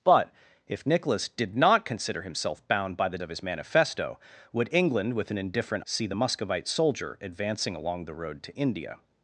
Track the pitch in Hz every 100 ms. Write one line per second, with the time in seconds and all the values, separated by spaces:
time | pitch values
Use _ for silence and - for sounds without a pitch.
0 | 185 156 90 _ _ _ - 98 135 170
1 | 165 101 - - 107 110 170 220 - 117
2 | - 85 90 78 95 76 _ 104 98 92
3 | 92 87 85 82 95 82 - 160 156 -
4 | 73 - - - - 117 117 170 180 113
5 | 104 117 95 104 95 92 - 101 - -
6 | 104 98 127 - 98 90 - - 160 120
7 | 76 - 101 87 104 110 - 82 80 87
8 | 82 78 82 73 - - 139 90 60 -
9 | _ _